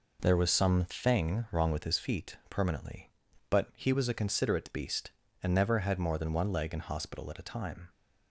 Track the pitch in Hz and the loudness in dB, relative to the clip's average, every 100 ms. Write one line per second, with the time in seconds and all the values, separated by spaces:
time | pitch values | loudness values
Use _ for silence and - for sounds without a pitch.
0 | _ _ 92 90 87 - 95 90 87 - | _ _ 4 4 4 4 4 4 2 0
1 | 123 120 80 101 113 85 80 78 82 82 | 2 2 2 -2 -2 0 2 0 -2 -2
2 | - 95 - - _ - 92 80 80 - | -2 -4 -6 -20 _ -2 0 -2 -8 -14
3 | - _ _ - _ 101 - - 131 135 | -16 _ _ -20 _ 2 2 -4 0 0
4 | 123 117 104 - 101 87 - - 67 - | 0 -2 -2 0 0 0 -2 -8 -6 -8
5 | - _ _ _ 92 92 101 113 98 92 | -8 _ _ _ 2 2 4 2 0 0
6 | 87 78 80 80 98 87 78 80 - 76 | 0 0 0 0 0 0 -2 -6 -4 -6
7 | - 69 78 - - 117 90 - 90 _ | -6 -10 -10 -10 -10 -6 -6 -8 -16 _
8 | _ _ _ | _ _ _